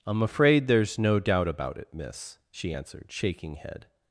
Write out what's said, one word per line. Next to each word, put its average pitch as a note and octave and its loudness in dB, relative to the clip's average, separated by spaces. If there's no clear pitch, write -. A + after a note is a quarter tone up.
"I'm G#2+ 0
afraid D3 4
there's A2+ 4
no G#2+ 4
doubt F#2 2
about C#2+ -6
it, - -16
miss," - -12
she - -8
answered, - -10
shaking D#2+ -4
head. - -14